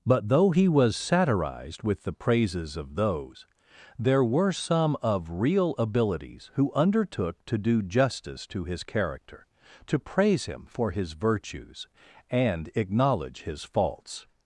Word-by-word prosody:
But 125 -3 +3
though 195 +2 +6
he 185 +3 +5
was 135 - +5
satirized 105 - 0
with - - -2
the - - -5
praises 95 -10 0
of 75 -3 -10
those, 100 -11 -3 0.5
there 130 +3 +4
were 160 - +3
some 160 -3 +1
of 100 -8 -1
real 150 - +1
abilities 105 - -2
who 140 +1 +1
undertook 190 - 0
to 115 - -2
do 115 +2 +2
justice 100 - -1
to 90 - -6
his 90 -1 -7
character, - - -5 0.4
to - - +1
praise 195 -1 +1
him - - -10
for 115 -4 -3
his 90 -4 -5
virtues, 105 +6 -4 0.4
and 115 -11 0
acknowledge 115 +4 0
his - - -8
faults. - - -3
115 Hz, 140 wpm, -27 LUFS, 90-140 Hz, 0.5 s, though